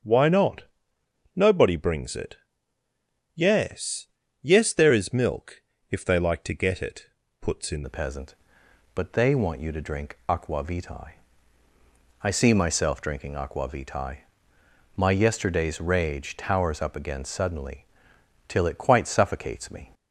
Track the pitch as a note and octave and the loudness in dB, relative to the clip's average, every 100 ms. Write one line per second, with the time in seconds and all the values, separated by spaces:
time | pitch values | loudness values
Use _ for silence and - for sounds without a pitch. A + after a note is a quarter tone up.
0 | G#2 A#2 D3+ F#3 E3+ - - _ _ _ | 4 4 6 4 2 -2 -20 _ _ _
1 | _ _ _ - G#3 F#3 A2 E2 F2 D#2 | _ _ _ 4 4 6 4 4 0 -2
2 | B1+ - - - _ _ _ _ _ _ | -6 -8 -10 -14 _ _ _ _ _ _
3 | _ _ _ - F3 G#3+ F#2 - - - | _ _ _ 0 2 2 0 -6 -10 -10
4 | - _ _ _ C3 G3 A3 - D#3 A#2 | -12 _ _ _ 4 4 4 4 6 4
5 | F2+ B2+ A2+ B1+ - - _ _ _ - | 2 0 0 -2 -12 -20 _ _ _ -6
6 | - F2+ E2+ E2+ - F2 F#2 F#2 - - | 0 2 2 -2 -6 -2 -2 -2 -8 -10
7 | - _ _ _ - - - D#2 C2+ - | -20 _ _ _ -6 -6 -6 -8 -8 -6
8 | C#2+ C#2 C#2 _ _ _ _ _ _ - | -6 -8 -14 _ _ _ _ _ _ -8
9 | F#2 - B2 C#3 F#2+ C2+ D#2 D#2 D2+ D2 | -4 2 2 2 0 -2 -6 -8 -8 -8
10 | D2 - - F2 - D2 D2+ F2 - A#1+ | -8 -10 -4 -4 -2 -6 -4 -8 -8 -14
11 | - - _ _ _ _ _ _ _ _ | -14 -20 _ _ _ _ _ _ _ _
12 | _ _ G#2 - B2 G#2 E2+ - D#2 C#2 | _ _ -2 4 4 4 2 0 0 -2
13 | D#2 C#2+ C#2+ C#2+ C#2 - C2+ C#2+ C2+ C#2 | -6 -8 -8 -8 -8 -6 -6 -8 -10 -8
14 | C2+ C#2+ _ _ _ _ _ _ _ - | -8 -12 _ _ _ _ _ _ _ 0
15 | F#2+ G2 A2 - G2+ E2+ D#2+ D#2 E2 F2+ | 2 4 2 2 -2 0 -2 -4 0 0
16 | D#2+ C#2+ - - - F#2+ F2 D2+ D2+ D2+ | 0 -4 -10 -12 -2 0 0 -2 -6 -6
17 | D2 C#2 C2+ - F#2 E2 C#2 C2+ _ _ | -8 -8 -8 -4 -4 -4 -10 -14 _ _
18 | _ _ _ _ - G2+ E2+ - - B2 | _ _ _ _ -4 0 0 0 4 4
19 | E2+ - G2+ - - G#1+ - - - _ | 4 2 2 0 -8 -10 -14 -16 -18 _
20 | _ | _